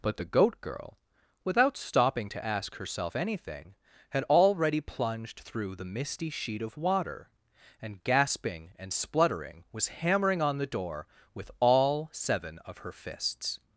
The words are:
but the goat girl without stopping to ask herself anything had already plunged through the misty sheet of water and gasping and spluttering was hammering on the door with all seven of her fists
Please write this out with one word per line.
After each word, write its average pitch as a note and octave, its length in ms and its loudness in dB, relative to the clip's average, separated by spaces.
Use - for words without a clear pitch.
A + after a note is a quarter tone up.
but G#2+ 160 -2
the F#2+ 80 -6
goat E3+ 360 4
girl - 360 -10
without B3 340 4
stopping B2 520 2
to - 160 -8
ask G#2+ 300 -2
herself F2+ 400 -6
anything G#2 600 -6
had C#3 140 -2
already E3 560 6
plunged A2+ 600 -6
through G2 380 -6
the F#2 80 -10
misty C3 460 -6
sheet G#2+ 320 -6
of A2+ 140 -8
water E3+ 540 -2
and G#2 220 -10
gasping A2 720 0
and F#2+ 160 -10
spluttering E2+ 800 0
was G#2+ 160 -2
hammering F#3+ 520 0
on C#3+ 180 0
the C#3 80 -2
door F2 400 -6
with - 160 -8
all C3+ 520 4
seven E2 480 -4
of - 180 -14
her F2+ 140 -10
fists - 680 -8